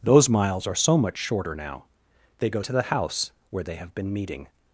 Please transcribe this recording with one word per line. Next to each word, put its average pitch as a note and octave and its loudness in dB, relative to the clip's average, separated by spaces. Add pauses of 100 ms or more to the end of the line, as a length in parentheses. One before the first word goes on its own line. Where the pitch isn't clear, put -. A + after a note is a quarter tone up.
Those C3+ 8
miles G2 2
are F#2+ -4
so D#3+ 2
much A2+ 0
shorter F2+ -4
now! C#2+ -10 (540)
They A#2 0
go G#2 -4
to B2+ -8
the B2+ 0
house - -4 (180)
where F#2 -4
they E2+ -8
have F2 -14
been G2 -6
meeting. F#2 -8 (260)